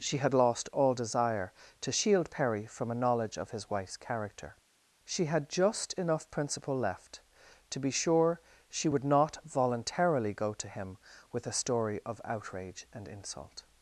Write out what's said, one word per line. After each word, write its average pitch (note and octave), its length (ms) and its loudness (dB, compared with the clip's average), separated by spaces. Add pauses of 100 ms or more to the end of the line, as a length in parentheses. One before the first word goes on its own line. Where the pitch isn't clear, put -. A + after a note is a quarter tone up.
She - 160 -2
had C3 160 2
lost B2 400 6
all C3+ 220 4
desire A#2 580 0 (280)
to C3+ 100 -4
shield F#3 400 2
Perry A2+ 340 0
from A#2 240 -6
a A#2 60 -2
knowledge A#2+ 420 2
of E2+ 140 -6
his G#2 180 -8
wife's G2 280 -4
character. G#2 600 -8 (480)
She - 200 -2
had D3 220 0
just - 460 0
enough E3 380 -2
principle D3 440 -4
left G#2 460 -4 (480)
to - 100 -8
be C3+ 120 0
sure E3 500 4 (260)
she - 220 -2
would C#3 160 2
not C#3+ 400 4
voluntarily B2+ 880 2
go G#2 220 -2
to - 140 -12
him F#2+ 280 -10 (360)
with A#2+ 140 -4
a A#2+ 60 -4
story A2 540 0
of A#2 180 -8
outrage F#2+ 720 -8
and G#2 140 -12
insult. - 580 -14 (180)